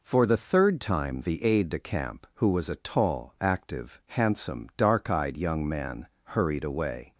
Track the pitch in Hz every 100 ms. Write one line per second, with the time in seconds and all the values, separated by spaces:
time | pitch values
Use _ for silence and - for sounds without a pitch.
0 | - 127 113 110 - 185 202 170 - 85
1 | 71 65 87 80 113 107 85 78 - 85
2 | 64 52 - - 107 90 85 78 - 135
3 | 98 67 60 _ 95 92 - 64 60 -
4 | _ - 110 101 - 64 55 - 104 110
5 | - 82 71 69 85 80 76 76 67 62
6 | - _ - 113 85 73 76 71 76 60
7 | 60